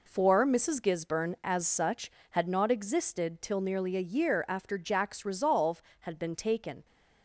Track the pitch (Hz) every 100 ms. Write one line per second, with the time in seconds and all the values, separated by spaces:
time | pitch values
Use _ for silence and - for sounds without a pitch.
0 | - - 190 190 269 247 - 277 196 175
1 | 160 160 165 180 190 180 175 - 165 240
2 | - - - 175 170 185 214 240 202 330
3 | - - 165 165 - 196 190 190 185 190
4 | 180 233 330 190 - 190 - 196 165 196
5 | 202 - 208 185 285 247 160 170 _ _
6 | - 160 165 165 220 220 170 127 - _
7 | _ _